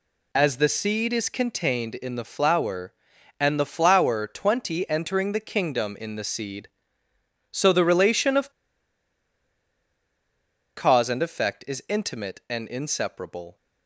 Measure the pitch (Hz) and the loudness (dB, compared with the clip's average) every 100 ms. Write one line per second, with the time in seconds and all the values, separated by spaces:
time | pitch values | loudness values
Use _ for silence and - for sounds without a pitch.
0 | _ _ _ 135 147 123 147 - 208 214 | _ _ _ 2 2 4 2 2 0 0
1 | 233 240 - - 247 - 156 123 113 120 | 0 -2 -2 -2 -2 0 -2 0 -4 -6
2 | 127 120 113 - 147 170 117 92 90 _ | -6 -6 -8 -2 2 2 0 -4 -8 _
3 | _ _ _ _ 143 147 139 - 170 190 | _ _ _ _ 0 2 -2 4 6 6
4 | 143 110 107 - 202 247 - 165 180 156 | 4 0 -4 -2 0 0 -2 -6 -2 -2
5 | 170 190 196 208 - 214 175 120 104 101 | 0 -2 -2 -4 -4 -2 -2 -2 -4 -6
6 | 110 107 104 - 104 98 - _ _ _ | -8 -6 -6 -6 -6 -8 -12 _ _ _
7 | _ _ _ _ _ - 190 180 170 175 | _ _ _ _ _ 2 4 6 4 6
8 | 202 226 277 269 269 _ _ _ _ _ | 4 2 2 0 -2 _ _ _ _ _
9 | _ _ _ _ _ _ _ _ _ _ | _ _ _ _ _ _ _ _ _ _
10 | _ _ _ _ _ _ _ - 160 127 | _ _ _ _ _ _ _ 0 4 4
11 | 120 123 165 - 107 - - 135 - 214 | 4 -2 -4 -2 -4 -2 -10 -10 -4 -6
12 | - 120 101 - _ 117 113 123 147 - | -4 -8 -8 -10 _ -8 -6 -8 -6 -4
13 | 104 - 87 87 87 _ _ _ | -4 -6 -12 -10 -14 _ _ _